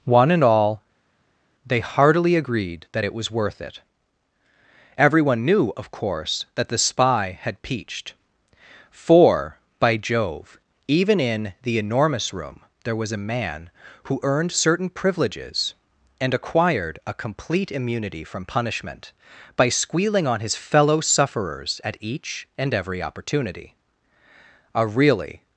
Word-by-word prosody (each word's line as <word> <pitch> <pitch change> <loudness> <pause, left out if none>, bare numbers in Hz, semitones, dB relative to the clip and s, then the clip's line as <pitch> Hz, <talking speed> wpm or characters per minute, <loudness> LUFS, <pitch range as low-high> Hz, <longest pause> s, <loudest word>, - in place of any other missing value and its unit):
One 125 +2 +6
and 175 -5 +4
all, 110 -3 +4 0.8
they 125 -2 0
heartily 160 +8 +4
agreed 105 - -3
that 110 -2 -1
it 100 - -3
was 110 -1 -5
worth 110 -3 -4
it. - - -13 1.2
Everyone 145 -5 +4
knew, - - +3
of - - -13
course, - - -4
that - - -2
the - - -4
Spy 105 -8 +2
had - - -7
peached. - - -8 0.8
For, 165 0 +5 0.2
by 115 -2 +4
Jove, 115 0 -4 0.3
even 190 +8 +3
in 110 -5 -2
The 115 -2 -1
Enormous 120 +3 0
Room 85 -8 -11 0.2
there 115 - -3
was 110 0 -5
a 110 - -4
man 100 -7 -6 0.3
who 135 - -4
earned 150 +6 0
certain 175 +2 +2
privileges 190 -3 -2 0.5
and 130 0 -1
acquired 150 - 0
a - - -6
complete 170 - -5
immunity 115 - -5
from 95 +2 -11
punishment 115 -1 -5 0.4
by 125 - +5
squealing 185 - +1
on 115 -3 0
his 110 -4 -2
fellow 150 +1 +3
sufferers 95 - 0
at - - -6
each 120 +10 -8
and 135 -2 -2
every 95 -3 -4
opportunity. - - -6 1.0
A 115 0 +2
really 135 +7 +2
120 Hz, 130 wpm, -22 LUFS, 105-150 Hz, 1.2 s, One